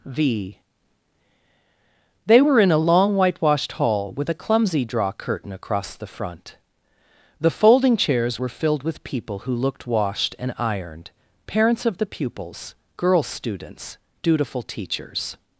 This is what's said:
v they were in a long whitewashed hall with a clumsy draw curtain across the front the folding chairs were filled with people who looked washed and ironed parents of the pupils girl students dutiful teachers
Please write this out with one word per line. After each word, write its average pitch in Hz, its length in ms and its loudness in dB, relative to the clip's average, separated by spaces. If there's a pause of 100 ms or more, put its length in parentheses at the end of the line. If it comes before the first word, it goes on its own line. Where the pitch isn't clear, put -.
v 120 540 -2 (1700)
they 233 160 8
were 285 180 6
in 196 140 6
a 151 60 4
long 180 380 4
whitewashed 175 580 0
hall 104 400 0
with 139 160 -4
a 165 40 -2
clumsy 180 520 0
draw 107 260 -2
curtain 101 400 -6
across 101 440 -6
the 104 100 -10
front - 500 -10 (840)
the 160 120 2
folding 240 480 6
chairs 120 420 0
were 123 100 -4
filled 151 360 -2
with 156 180 -6
people 107 380 -6
who 127 160 -4
looked 127 320 -4
washed 104 500 -2
and 127 180 -6
ironed 90 540 -6 (380)
parents 226 360 0
of 214 140 -2
the 208 80 0
pupils - 680 -8 (200)
girl 175 280 2
students - 760 -8 (240)
dutiful 143 420 0
teachers - 760 -8 (220)